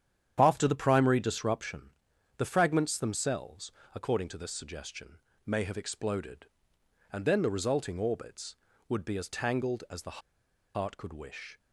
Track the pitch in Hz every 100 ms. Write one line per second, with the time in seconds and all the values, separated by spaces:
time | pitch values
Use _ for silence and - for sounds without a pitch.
0 | _ _ _ - 143 160 143 139 139 131
1 | 131 127 113 - 113 113 - 73 69 _
2 | _ _ _ - 127 185 170 156 151 -
3 | 117 101 143 110 62 90 - _ - -
4 | - 113 87 85 85 - 76 80 - -
5 | 65 78 _ _ - 107 98 101 - -
6 | 107 101 65 - - _ _ _ _ _
7 | _ 101 101 202 139 98 110 143 - 90
8 | 113 113 - - - - _ _ _ 117
9 | 92 98 87 - 120 127 127 123 - 90
10 | - - _ _ _ _ _ 104 95 -
11 | 82 76 69 - - - _